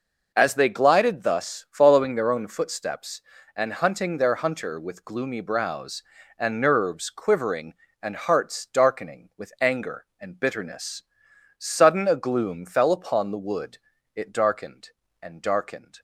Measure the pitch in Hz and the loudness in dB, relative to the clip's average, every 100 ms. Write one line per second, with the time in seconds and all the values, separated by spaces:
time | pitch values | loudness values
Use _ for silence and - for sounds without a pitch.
0 | _ _ _ - 135 131 135 104 139 175 | _ _ _ 2 2 4 2 4 6 6
1 | 240 156 104 87 - - _ - 143 143 | 2 0 0 0 -4 -14 _ 6 8 8
2 | 131 120 113 123 107 - - - 85 71 | 4 0 0 -2 -4 -6 -6 -4 -8 -8
3 | - - _ - - - 110 104 185 196 | -12 -16 _ -20 -16 -6 -6 0 -2 0
4 | 185 160 127 117 160 160 92 80 85 - | -6 0 0 0 -4 -4 -8 -8 -10 -12
5 | - 110 135 120 95 113 101 76 67 - | -10 -8 -6 -8 -4 -2 -2 -6 -10 -14
6 | _ - - _ 117 110 139 135 92 82 | _ -20 -20 _ -4 0 2 4 2 -4
7 | - - - 202 120 82 80 - _ _ | -12 -6 0 0 0 -4 -8 -20 _ _
8 | 110 101 - 165 - - - 131 131 - | -10 -8 0 0 0 -12 -4 4 4 2
9 | 87 67 90 - 101 - 127 127 95 71 | -16 -16 -20 -16 -16 -2 -2 -2 -6 -12
10 | _ _ 98 90 131 120 87 67 - - | _ _ -18 -4 -4 -4 -10 -12 -12 -14
11 | _ _ _ _ _ _ - - 160 180 | _ _ _ _ _ _ -10 6 6 6
12 | 196 151 127 123 107 85 90 127 135 180 | 0 0 0 -2 -2 -6 -4 0 2 0
13 | - 113 101 104 98 95 69 - _ _ | 0 -2 -2 -6 -6 -6 -6 -16 _ _
14 | _ - 104 113 107 104 85 64 - _ | _ -12 -8 0 0 0 -12 -16 -20 _
15 | _ _ 87 82 104 101 - - _ - | _ _ -18 -8 -2 -2 -2 -16 _ -20